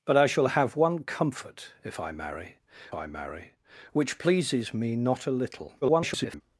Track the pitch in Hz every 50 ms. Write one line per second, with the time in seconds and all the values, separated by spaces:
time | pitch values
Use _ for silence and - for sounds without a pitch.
0 | _ - 139 139 143 143 - 160 135 127 - 151 135 117 - 147 160 165 175 165
1 | - - - - 165 147 127 - - - - - - - - _ _ - - -
2 | 82 80 78 78 78 76 76 78 90 95 - _ _ _ - - - - - 80
3 | 78 76 73 76 73 71 73 82 92 - _ _ _ _ - - - - _ 147
4 | 147 - - - - 170 185 185 151 - 143 123 110 - - 110 117 117 117 120
5 | 120 123 127 - - 143 131 127 127 - - - 78 - - _ 139 127 160 165
6 | - - - - - 113 - - _ _ _